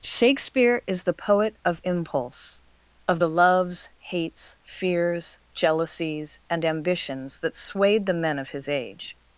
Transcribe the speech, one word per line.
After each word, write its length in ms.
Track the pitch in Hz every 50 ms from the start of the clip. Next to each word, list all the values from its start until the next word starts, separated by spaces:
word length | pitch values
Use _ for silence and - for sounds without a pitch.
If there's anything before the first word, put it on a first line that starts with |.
| -
Shakespeare 760 | - - - 240 247 277 269 - - - 262 247 240 240 240 _
is 160 | - 190 180 -
the 100 | 180 170
poet 420 | - - - 202 202 214 220 214 _ _
of 160 | 180 170 - -
impulse, 760 | 185 180 175 165 - - 139 123 123 - - - - - - _ _ _ _ _ _ _ _ _
of 140 | - 180 165
the 80 | 175 160
loves, 600 | 160 170 175 180 185 185 185 180 180 - - - - _
hates, 580 | - - - 175 165 - - - - - - _ _
fears, 760 | - - - 185 185 175 175 175 175 175 170 170 - - _ _ _ _
jealousies, 880 | - 180 160 156 160 165 160 - - 170 156 156 151 151 151 - - _ _
and 160 | 170 165 160
ambitions 760 | 160 156 160 151 175 180 170 - - 135 135 131 139 - -
that 160 | - 156 -
swayed 480 | - - - - 196 196 202 214 220 196
the 80 | 196 175
men 260 | 170 165 156 147 139
of 120 | 135 -
his 180 | - 139 139 147
age. 480 | 143 139 120 101 98 - - - - _ _ _ _